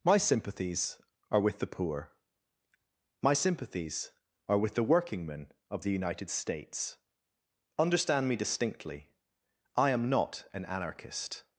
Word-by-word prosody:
My 190 +4 +8
sympathies 95 - +1 0.3
are 105 - +5
with 105 +1 +2
the - - -1
poor. 75 -6 -4 1.1
My 140 +1 +6
sympathies 140 - -1 0.4
are 100 0 +5
with 105 0 0
the 120 - +3
workingmen 95 - +1 0.2
of - - -4
the 100 - -1
United 95 -3 -2
States. - - -3 0.8
Understand 165 -5 +4
me 125 - +3
distinctly. 90 -10 -3 0.7
I 140 - +6
am 120 -1 +1
not 135 - 0
an 95 -1 -7
Anarchist. 95 -4 -5
105 Hz, 125 wpm, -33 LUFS, 90-135 Hz, 1.1 s, My